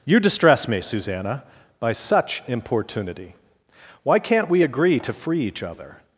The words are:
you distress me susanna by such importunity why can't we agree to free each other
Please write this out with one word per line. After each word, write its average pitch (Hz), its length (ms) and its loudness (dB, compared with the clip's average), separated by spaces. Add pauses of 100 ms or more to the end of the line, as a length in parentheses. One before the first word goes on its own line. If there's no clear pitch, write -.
you 190 140 4
distress 170 480 4
me 104 140 -2
susanna 98 600 -6 (360)
by 117 140 -2
such - 560 0
importunity 104 880 -6 (680)
why 165 160 2
can't 220 320 0
we 180 120 4
agree 151 400 2
to 117 120 -6
free 165 280 -4
each 104 220 -6
other 80 400 -14 (140)